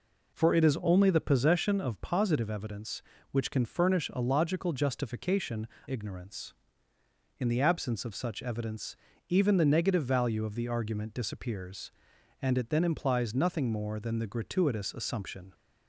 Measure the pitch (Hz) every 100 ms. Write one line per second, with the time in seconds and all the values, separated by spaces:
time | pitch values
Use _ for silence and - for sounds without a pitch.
0 | _ _ _ - 165 170 156 147 170 185
1 | 196 165 - 135 139 175 - 202 147 110
2 | - 180 208 139 107 107 98 104 107 -
3 | _ - _ 139 - 131 120 - 180 185
4 | - 131 123 139 160 180 175 131 143 -
5 | 120 113 - 196 - 110 110 - - 127
6 | 104 92 95 - - _ _ _ _ _
7 | _ _ _ _ 123 117 147 170 - 113
8 | 120 - 117 - 127 113 113 107 - -
9 | _ _ _ 180 202 196 147 156 170 180
10 | 127 131 123 110 110 107 120 120 110 107
11 | 110 123 120 120 123 101 92 95 - _
12 | _ _ _ _ 131 127 117 151 175 147
13 | 139 123 117 117 175 - 127 107 107 107
14 | 110 113 110 117 110 - 165 110 98 -
15 | - 113 101 92 92 _ _ _